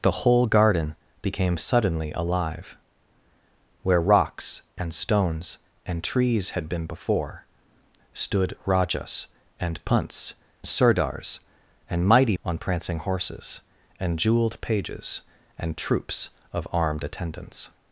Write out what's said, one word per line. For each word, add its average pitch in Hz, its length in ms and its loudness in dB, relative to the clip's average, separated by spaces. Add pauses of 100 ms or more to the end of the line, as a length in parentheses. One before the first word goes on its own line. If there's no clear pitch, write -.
the 95 100 4
whole 123 360 4
garden 101 480 4 (260)
became 92 360 0
suddenly 82 560 0
alive: 85 640 -4 (1040)
where 90 180 4
rocks, 90 640 2 (140)
and 85 160 -4
stones, 87 680 0 (260)
and 85 180 -4
trees 120 480 0
had 80 160 -4
been 82 180 -4
before, 80 600 -4 (680)
stood - 420 -2 (100)
Rajas, - 600 0 (320)
and 82 260 -4
Punts, - 480 0 (320)
Sirdars, - 760 2 (500)
and 87 160 0
mighty 117 380 4
on 85 140 -2
prancing 85 420 -2
horses, - 600 -4 (360)
and 85 200 0
jeweled 113 420 2
pages, - 600 -4 (360)
and 82 180 -2
troops - 540 -2 (220)
of 82 200 -4
armed 78 300 0
attendants. - 680 -6 (220)